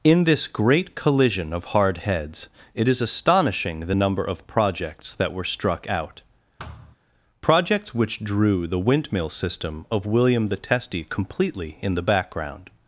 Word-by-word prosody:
In 160 Hz, +3 st, +7 dB
this 160 Hz, -4 st, +4 dB
great 140 Hz, -, +2 dB
collision 120 Hz, -, +2 dB
of 85 Hz, 0 st, -5 dB
hard 95 Hz, -4 st, +2 dB
heads 80 Hz, -6 st, -4 dB, 0.2 s
it 110 Hz, -, -1 dB
is 125 Hz, -1 st, +3 dB
astonishing 85 Hz, -6 st, +2 dB
the 90 Hz, +4 st, -3 dB
number 100 Hz, 0 st, +1 dB
of -, -, -7 dB
projects -, -, -2 dB
that -, -, -2 dB
were -, -, -6 dB
struck -, -, -2 dB
out; -, -, -5 dB, 1.2 s
projects 175 Hz, +4 st, +3 dB
which 115 Hz, -2 st, -1 dB
drew 100 Hz, -4 st, +1 dB
the 90 Hz, +2 st, -2 dB
windmill 110 Hz, -, 0 dB
system 80 Hz, +1 st, -4 dB
of 105 Hz, -2 st, -2 dB
William 120 Hz, 0 st, +3 dB
the 100 Hz, -, -2 dB
Testy 110 Hz, -5 st, -2 dB
completely 95 Hz, -, -4 dB
in 100 Hz, -, -1 dB
the 85 Hz, -, -1 dB
background. 90 Hz, -4 st, -2 dB
105 Hz, 150 wpm, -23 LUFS, 90-125 Hz, 1.2 s, In